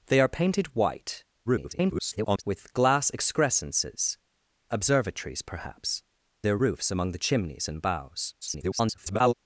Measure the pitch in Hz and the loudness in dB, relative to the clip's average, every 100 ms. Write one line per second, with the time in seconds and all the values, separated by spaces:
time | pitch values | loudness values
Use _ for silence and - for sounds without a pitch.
0 | - 135 131 - 180 190 180 113 98 67 | 4 4 4 2 0 2 -2 2 0 0
1 | - - _ _ 117 120 67 - 185 120 | -10 -12 _ _ 0 0 0 -2 0 0
2 | - - 107 101 - 95 - - 127 139 | -4 -4 0 0 0 -6 -4 2 4 4
3 | - - - - 143 - - - - - | 0 0 0 2 2 2 -2 -4 -4 -4
4 | - - _ _ _ _ _ 113 120 139 | -4 -4 _ _ _ _ _ -2 2 2
5 | 101 - 73 65 - 85 - - - - | 2 -6 -8 -8 -8 -10 -10 -8 -6 -6
6 | _ _ _ _ 104 104 127 78 - 92 | _ _ _ _ 0 2 2 0 -2 0
7 | 90 87 - 131 87 69 - 78 95 82 | -2 -2 0 0 0 -6 -8 -4 -2 -2
8 | 67 - - _ - 76 87 - 113 - | -6 -8 -8 _ -10 -6 -4 0 -2 -2
9 | - 101 123 120 | -2 4 4 4